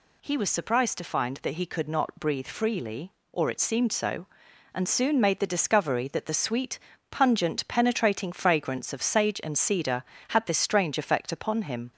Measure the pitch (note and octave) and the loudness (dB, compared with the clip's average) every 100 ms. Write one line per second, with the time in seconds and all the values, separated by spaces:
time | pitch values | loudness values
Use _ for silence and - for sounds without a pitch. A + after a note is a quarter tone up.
0 | _ _ - C#4+ G3 - - A#3 A#3+ - | _ _ -4 0 0 -2 2 2 2 -2
1 | - D3 B2 C3+ D#3+ D#3+ F3+ F3 D3 D#3 | -4 -2 0 -2 -4 -4 -4 -4 -2 -2
2 | - - D3+ C#3 - - A3+ G#3 A2+ A2 | -2 -2 -2 -2 -6 -4 -2 -2 -4 -8
3 | F3+ _ _ - C#3+ - - A#3 A#3+ - | -10 _ _ -2 -2 0 -2 2 0 0
4 | G#2 A#2+ F#3+ _ - - _ - F#3 - | -2 -4 -10 _ -20 -20 _ -4 -2 0
5 | C4 D4 G3+ F#3+ F#3+ F3 - G#3+ D#3+ B2 | 2 4 2 2 -2 -2 4 2 4 -2
6 | C3 D#3 - D#3 - A#3 C4 - - - | 0 -4 -2 -4 -2 -2 -4 -10 -16 -20
7 | _ - C4 A3+ E3+ C3+ - - B3 A#3+ | _ 2 4 4 2 -2 -2 2 2 4
8 | A3 G3 F3+ - F#3 D#3 - C3 - C3 | 0 0 -6 0 2 2 0 -6 -6 -4
9 | - A3 G#3+ G#3 D#3 D3 - G3 C#3+ B2 | 0 2 2 -2 -4 -2 0 0 0 -2
10 | - - - E3+ - D#3+ - G#3 E3+ C#3+ | -4 -20 0 0 2 -2 2 2 2 -2
11 | - D3 - E3 - A3 D#3+ A#2+ A#2+ | 0 0 0 -6 -2 -2 -2 -6 -6